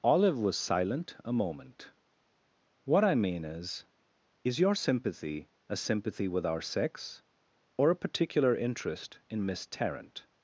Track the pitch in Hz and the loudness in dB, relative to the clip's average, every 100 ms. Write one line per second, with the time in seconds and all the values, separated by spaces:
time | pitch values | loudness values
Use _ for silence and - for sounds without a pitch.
0 | 117 160 202 135 104 - - 92 92 139 | 6 6 4 4 0 0 0 2 2 -2
1 | 175 - - 120 92 71 65 - - _ | -6 -12 -4 -2 -2 -4 -14 -20 -20 _
2 | _ _ _ _ _ _ _ _ - 170 | _ _ _ _ _ _ _ _ 0 4
3 | 208 135 95 87 78 82 87 - - _ | 4 4 2 -2 -6 -8 -10 -12 -16 _
4 | _ _ _ _ 131 123 185 202 - 127 | _ _ _ _ -4 2 2 2 2 0
5 | 117 - 78 76 - _ _ 101 - 110 | 0 -4 -6 -8 -10 _ _ -6 -2 -2
6 | 104 - 98 90 82 82 - 98 139 - | -2 -4 -2 0 0 -2 -2 -2 -2 -6
7 | - - _ _ _ _ _ - 143 175 | -16 -18 _ _ _ _ _ 0 2 2
8 | - - 170 156 131 117 120 120 - 78 | -4 -2 0 4 4 4 0 -2 -6 -6
9 | - - _ 110 98 90 - - 107 69 | -10 -18 _ -4 -2 -4 -8 -4 -4 -4
10 | - - _ _ | -10 -18 _ _